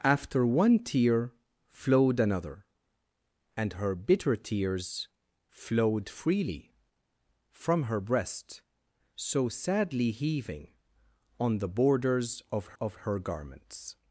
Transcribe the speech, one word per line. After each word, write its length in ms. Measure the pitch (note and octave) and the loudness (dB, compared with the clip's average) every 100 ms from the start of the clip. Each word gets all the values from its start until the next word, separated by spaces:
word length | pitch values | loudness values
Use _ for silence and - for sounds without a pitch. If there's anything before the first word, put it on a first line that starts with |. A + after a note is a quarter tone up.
After 440 | C#3 C#3+ - C3+ B2 | 2 0 0 2 2
one 320 | C3 A3 A3+ | 4 6 4
tear 520 | - C3+ A#2+ A#2 A#2+ _ _ _ _ | 2 2 4 2 -2 _ _ _ _
flowed 520 | - - C3 C3+ B2 | -8 2 4 6 4
another, 460 | G#2+ F#2+ E2 D#2+ _ _ _ _ _ _ _ _ _ | 2 0 -4 -12 _ _ _ _ _ _ _ _ _
And 180 | - G#2+ | -4 -4
her 200 | F#2 G2+ | -2 -2
bitter 420 | F2+ G#2+ G3 - | -2 2 2 4
tears 720 | A2 - G#2 F#2+ F#2 F#2 - - _ _ _ _ | -2 -2 -2 0 -2 -6 -10 -12 _ _ _ _
flowed 580 | - - A#2 A2 A2 G2+ | -20 -2 2 2 0 -6
freely 640 | - D#3+ G3 D#3 D2+ - _ _ _ _ _ _ _ _ | -6 -2 0 -2 -6 -12 _ _ _ _ _ _ _ _
From 320 | _ - E3+ | _ 0 0
her 160 | A#2+ A2 | 0 -2
breast, 640 | G2 B2 F#2 - - - _ _ _ _ _ - | 0 0 0 -10 -16 -20 _ _ _ _ _ -12
so 320 | - C#3+ B2 | -4 -2 -2
sadly 600 | - - G3+ G3 B2+ A#2+ | -2 -2 -2 -2 0 -2
heaving, 560 | A2 D3+ D3+ A2+ D2+ C2+ _ _ _ _ _ _ _ | 0 -2 -4 -6 -12 -14 _ _ _ _ _ _ _
On 200 | B2 G#2+ | -2 0
the 100 | F#2+ | -2
borders 760 | G2 C3+ C3+ C3 B2+ A#2 - _ | 2 2 4 2 0 -2 -8 _
of 280 | G#2+ - - | -6 -6 -8
of 260 | G#2+ - - | -8 -6 -4
her 140 | G2+ | -4
garments. 760 | F#2 E2 D2 C2+ _ - - - _ | -4 -6 -8 -16 _ -18 -18 -20 _